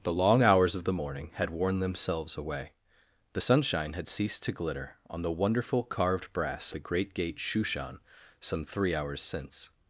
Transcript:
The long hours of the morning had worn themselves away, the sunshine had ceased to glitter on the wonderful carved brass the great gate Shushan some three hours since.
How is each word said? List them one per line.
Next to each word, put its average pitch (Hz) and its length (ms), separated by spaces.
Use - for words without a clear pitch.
The 87 100
long 98 280
hours 92 320
of 90 120
the 95 80
morning 73 420
had 85 160
worn 92 280
themselves 90 560
away, 73 360
the 90 80
sunshine 85 560
had 87 120
ceased - 380
to - 80
glitter 71 440
on 85 120
the 85 80
wonderful 113 520
carved 92 500
brass 76 400
the 78 80
great 95 340
gate 85 240
Shushan 69 600
some 80 260
three 92 300
hours 73 260
since. - 480